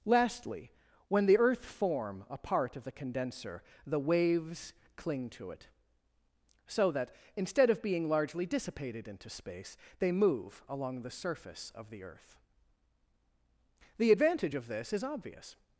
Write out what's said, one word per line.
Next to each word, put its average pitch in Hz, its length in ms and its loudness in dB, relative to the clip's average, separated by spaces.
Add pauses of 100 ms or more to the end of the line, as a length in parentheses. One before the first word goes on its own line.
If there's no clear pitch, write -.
Lastly, 220 640 2 (360)
when 202 180 4
the 196 120 10
earth 240 280 4
form 113 640 -2
a 135 80 -8
part 151 380 -2
of 131 120 -10
the 131 60 -8
condenser 127 720 -6 (220)
the 147 140 -2
waves 170 720 0 (240)
cling 131 340 -4
to 92 200 -12
it, - 180 -16 (1000)
so 190 240 2
that 135 200 -4 (240)
instead 233 360 4
of 208 100 0
being 170 280 0
largely 156 360 0
dissipated 139 640 -6
into 101 220 -14
space, - 480 -12 (220)
they 185 120 0
move 160 580 2
along 131 320 -6
the 120 100 -10
surface - 640 -10
of 110 140 -14
the 104 140 -12
earth. 80 340 -18 (1600)
The 226 140 4
advantage 214 460 4
of 123 120 -6
this 110 260 -6
is 208 120 -2
obvious. 262 520 -12 (240)